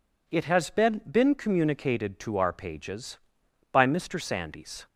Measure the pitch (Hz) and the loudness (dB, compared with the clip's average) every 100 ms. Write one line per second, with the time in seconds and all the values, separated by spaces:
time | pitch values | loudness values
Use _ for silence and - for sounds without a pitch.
0 | _ _ _ 165 147 180 - - 226 214 | _ _ _ -4 2 0 0 2 2 0
1 | - 208 269 285 220 180 156 143 143 120 | -2 2 4 2 0 2 2 0 -2 0
2 | 104 95 - 101 90 - 92 78 - 101 | -2 -6 -4 0 0 0 -10 -10 -10 -12
3 | 127 - _ _ _ _ _ 135 127 165 | -12 -18 _ _ _ _ _ 4 6 4
4 | - 175 - 95 82 76 - - - | -4 -8 -4 -6 -6 -12 -16 -16 -16